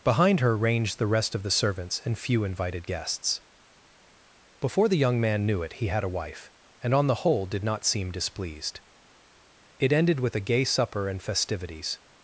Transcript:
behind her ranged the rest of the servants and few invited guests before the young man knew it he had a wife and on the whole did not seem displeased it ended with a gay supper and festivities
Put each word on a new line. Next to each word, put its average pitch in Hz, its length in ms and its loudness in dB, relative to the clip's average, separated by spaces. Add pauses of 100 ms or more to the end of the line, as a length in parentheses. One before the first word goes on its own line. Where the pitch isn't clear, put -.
behind 170 360 4
her 120 180 4
ranged 113 400 2
the 110 100 2
rest 110 280 2
of 98 80 -2
the 98 80 -2
servants 92 540 0
and 117 120 0
few 117 260 0
invited 90 440 -4
guests - 560 -4 (1160)
before 190 280 2
the 190 100 4
young 123 220 4
man 107 260 2
knew 101 160 2
it 80 120 -8
he 110 140 -4
had 98 160 0
a 95 60 -2
wife 80 420 -8 (300)
and 123 120 0
on 143 140 4
the 123 80 2
whole 117 300 0
did 98 180 -4
not 110 200 -2
seem 92 280 -2
displeased 87 680 -8 (960)
it 131 140 2
ended 160 280 4
with 123 160 0
a 107 40 0
gay 120 240 2
supper 104 440 -2
and 95 140 -4
festivities 90 800 -6 (240)